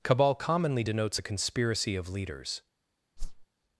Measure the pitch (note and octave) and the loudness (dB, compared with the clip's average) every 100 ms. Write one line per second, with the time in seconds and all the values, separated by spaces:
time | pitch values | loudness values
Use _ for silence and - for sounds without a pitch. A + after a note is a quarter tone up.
0 | - B2+ C#3 C3+ - E3+ E3 B2+ A2+ G#2+ | 4 4 6 4 0 2 2 0 0 0
1 | G#2+ - - G#2 - - A#2+ G#2+ - F#2+ | 0 -2 -4 -4 -2 0 0 0 0 -2
2 | F2+ G2 F#2+ C#2 B1+ - _ _ _ _ | -4 -6 -6 -8 -8 -10 _ _ _ _
3 | _ - - - - _ _ | _ -4 -4 -4 -18 _ _